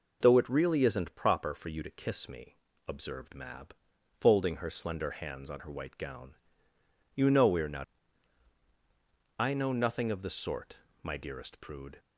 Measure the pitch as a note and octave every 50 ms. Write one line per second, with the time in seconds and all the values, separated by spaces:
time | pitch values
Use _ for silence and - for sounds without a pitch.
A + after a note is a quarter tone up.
0 | _ _ _ _ - B2 B2 B2 A#2+ - B2 D3 E3+ F3 E3 D3 C3 A#2 G2+ G#2+
1 | F2 - _ - - A2+ F2+ D#2 - D2+ D2 - - E2 D#2 D#2 D2+ D2+ _ -
2 | - A#2 - - - - C2+ A#1 B1 - _ _ _ _ _ _ _ - D2 C#2
3 | - D#2 C#2 C2 B1 - - C2+ C2 - B2 - - - - _ _ _ _ _
4 | _ _ _ _ - A#2+ G#2+ G2+ F2+ F2 E2 D#2+ E2+ D#2+ - - - E2+ D#2+ D#2+
5 | D2+ D2 - - D#2+ D#2 C#2 C2+ C#2 D2 D2 C#2 - D#2 C#2+ C#2 C2+ C2+ - -
6 | E2 C#2+ C2 B1 B1+ C2 - _ _ _ _ _ _ _ _ _ _ _ _ _
7 | _ _ _ - C3+ C#3 C#3 C#3 B2+ G#2+ F2+ E2+ D#2 D2+ C#2+ C#2+ C#2+ _ _ _
8 | _ _ _ _ _ _ _ _ _ _ _ _ _ _ _ _ _ _ _ _
9 | _ _ _ _ _ _ _ - A#2 C3 C#3 C#3 C3+ C3+ B2+ A#2+ A#2+ A#2 - -
10 | A#2+ A2+ G#2 F#2 F#2+ F#2 - - - E2+ D2 B1 - _ - - _ _ _ _
11 | - D#2+ D2+ C#2+ D2 C#2+ C2+ B1+ B1 - - _ - - D2+ C#2 C2+ C#2 C#2 -
12 | _ _ _